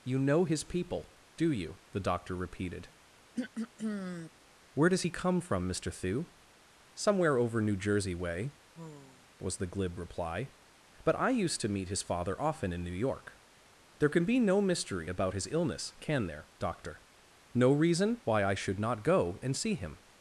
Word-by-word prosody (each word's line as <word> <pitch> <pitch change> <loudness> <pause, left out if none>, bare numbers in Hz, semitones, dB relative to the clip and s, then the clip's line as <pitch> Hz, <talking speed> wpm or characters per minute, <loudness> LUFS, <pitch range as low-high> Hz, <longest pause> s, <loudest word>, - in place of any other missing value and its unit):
"You 130 +1 -1
know 140 +7 +5
his 160 -4 +1
people, 175 0 -5 0.2
do 165 -1 +3
you?" 90 - -4
the - - -3
doctor 90 +1 -2
repeated. 90 0 -7 1.9
"Where 155 +7 +6
does 185 -1 +3
he 175 - +1
come 180 +1 +1
from, 90 - -1
Mister 90 0 -3
Thew?" 110 - -3 0.7
"Somewhere 180 - +4
over 115 -1 +2
New 105 -1 +2
Jersey 100 -1 +1
way," 90 +11 -4 0.9
was 95 -1 -3
the 95 - -3
glib 90 -1 -4
reply, 85 -1 -5 0.6
"but 160 0 +5
I - - +3
used 220 - +2
to 110 -4 0
meet 95 -1 -4
his 100 -1 0
father 90 +2 -3
often 150 - -1
in 85 +1 -5
New 90 +1 -6
York. 135 +5 -4 0.6
There 150 - +6
can 170 +4 +4
be 245 +7 +4
no 200 -3 +5
mystery 170 - 0
about 95 +1 -1
his 95 -1 -3
illness, 160 +1 -1
can - - 0
there, - - -10
doctor - - -6 0.5
no 125 +3 +7
reason 170 +10 +4
why 110 -2 +3
I 100 0 +3
should 100 0 -2
not 110 -1 -1
go 85 - +4
and 130 +2 -1
see 215 +3 +1
him?" 75 - -10
115 Hz, 170 wpm, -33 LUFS, -, 1.9 s, no